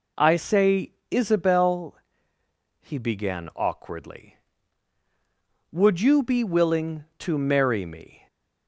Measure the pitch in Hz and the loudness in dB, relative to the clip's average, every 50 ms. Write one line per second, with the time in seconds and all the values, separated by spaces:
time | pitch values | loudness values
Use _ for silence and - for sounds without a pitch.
0 | _ _ _ - 151 156 170 165 - - 214 202 196 196 196 196 185 - _ _ | _ _ _ 2 4 4 4 2 -2 0 2 2 4 2 2 0 -4 -8 _ _
1 | _ _ - 247 233 - 220 185 170 190 180 180 180 180 180 180 175 131 _ _ | _ _ -2 -2 0 0 -2 0 2 2 2 4 2 2 0 -2 -8 -14 _ _
2 | _ _ _ _ _ _ _ _ _ _ _ _ _ _ _ _ _ - 151 131 | _ _ _ _ _ _ _ _ _ _ _ _ _ _ _ _ _ -10 -10 -6
3 | 113 117 110 98 104 95 92 87 85 80 _ - 107 90 82 _ - - 87 82 | -4 -4 -4 -2 -4 -4 -4 -6 -10 -12 _ -4 -4 -4 -4 _ -12 -12 -12 -10
4 | - 82 80 - - 101 _ _ _ _ _ _ _ _ _ _ _ _ _ _ | -10 -14 -18 -18 -20 -20 _ _ _ _ _ _ _ _ _ _ _ _ _ _
5 | _ _ _ _ _ _ _ _ _ _ _ _ _ _ - 165 196 214 185 165 | _ _ _ _ _ _ _ _ _ _ _ _ _ _ 0 4 4 4 4 4
6 | 202 262 294 294 247 - 254 240 233 196 170 175 170 165 165 160 160 165 160 156 | 2 4 4 2 2 0 -2 -2 -2 0 2 2 2 2 0 -2 -2 -4 -8 -10
7 | 147 _ _ _ - 180 160 143 139 139 143 139 135 127 117 101 92 85 80 80 | -12 _ _ _ -4 -4 -2 -2 0 0 2 2 2 2 0 -2 -4 -6 -10 -14
8 | 82 - - _ _ _ _ _ _ _ _ _ _ | -16 -20 -20 _ _ _ _ _ _ _ _ _ _